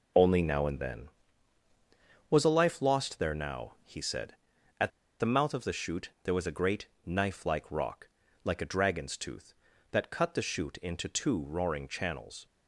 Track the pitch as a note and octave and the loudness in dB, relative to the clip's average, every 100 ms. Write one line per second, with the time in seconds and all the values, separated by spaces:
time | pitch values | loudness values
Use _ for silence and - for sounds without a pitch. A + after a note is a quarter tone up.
0 | _ F#2 F#2 F#2 E2 D2 D2 C#2 C2 A1+ | _ 6 8 6 2 0 0 -2 -6 -8
1 | - _ _ _ _ _ _ _ _ _ | -14 _ _ _ _ _ _ _ _ _
2 | _ - _ D3+ D#3 D#3+ E3+ - C3+ C3+ | _ -20 _ 4 6 6 4 2 2 2
3 | - - D#2+ D2+ D2 B1+ A1 - _ D#2 | 0 -4 -2 -2 -4 -6 -10 -16 _ -8
4 | - B1+ G#1+ - _ _ _ _ G#2+ _ | -6 -6 -8 -14 _ _ _ _ -4 _
5 | _ _ A#2 C3 D3 C#3 G2+ - - E2 | _ _ 0 2 0 -2 -4 -4 -4 -6
6 | - _ - F2+ E2 D#2 F2+ G#2 - _ | -8 _ -2 0 -2 0 0 0 -8 _
7 | F2 F#2 G2 - E2+ D#2 - D2+ B1 - | -4 -2 -2 -2 -2 -2 -2 -4 -4 -6
8 | - _ _ _ - F2+ - F#2 G2 E2 | -20 _ _ _ -4 -2 -2 2 2 2
9 | C#2 - - A1 - _ _ _ _ A2 | -6 -8 -10 -10 -16 _ _ _ _ -2
10 | - - E3+ - - - D2 - E2 E2+ | -2 -2 0 0 -4 -4 -4 -6 -6 -6
11 | F#2+ - D#3 G2 C#2 E2 F2+ D2 C#2 - | -4 -2 0 0 -2 -2 0 -2 -6 -4
12 | F2+ C#2+ G#1+ - - _ | -4 -4 -10 -18 -20 _